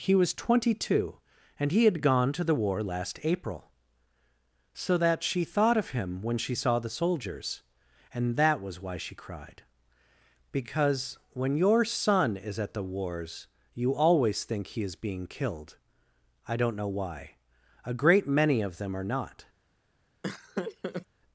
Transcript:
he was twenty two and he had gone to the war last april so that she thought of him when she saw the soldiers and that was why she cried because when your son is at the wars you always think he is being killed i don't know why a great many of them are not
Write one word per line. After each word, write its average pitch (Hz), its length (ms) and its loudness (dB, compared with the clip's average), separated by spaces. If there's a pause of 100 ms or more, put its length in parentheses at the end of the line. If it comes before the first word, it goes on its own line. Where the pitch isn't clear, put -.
he 190 140 4
was 180 180 4
twenty 233 400 2
two 107 460 0 (400)
and 143 120 0
he 220 140 4
had 180 160 4
gone 131 320 4
to 175 100 -4
the 156 120 4
war 101 260 0
last 90 400 -4
april 113 480 -4 (1040)
so - 240 0
that 170 240 2
she - 220 -2
thought 226 340 2
of 202 140 -4
him 92 320 -4
when 117 160 -2
she 123 160 -4
saw 120 260 0
the 117 80 -6
soldiers 123 760 -4 (500)
and 120 240 0
that 151 240 2
was 92 200 -8
why 92 140 -6
she - 180 -10
cried - 500 -14 (920)
because 139 640 0 (140)
when 135 260 -2
your 214 260 4
son 170 540 2
is 95 200 -6
at 107 140 -4
the 107 100 -4
wars 92 680 -6 (260)
you 123 200 0
always 143 520 4
think 101 220 -4
he 110 160 -4
is 92 120 -6
being 92 300 -6
killed 82 520 -6 (680)
i 117 80 -2
don't 117 220 0
know 104 100 -2
why 95 440 -6 (520)
a 123 100 -6
great 160 320 4
many 143 360 2
of 92 160 -4
them 98 180 -6
are 95 100 -4
not 113 380 -6 (1900)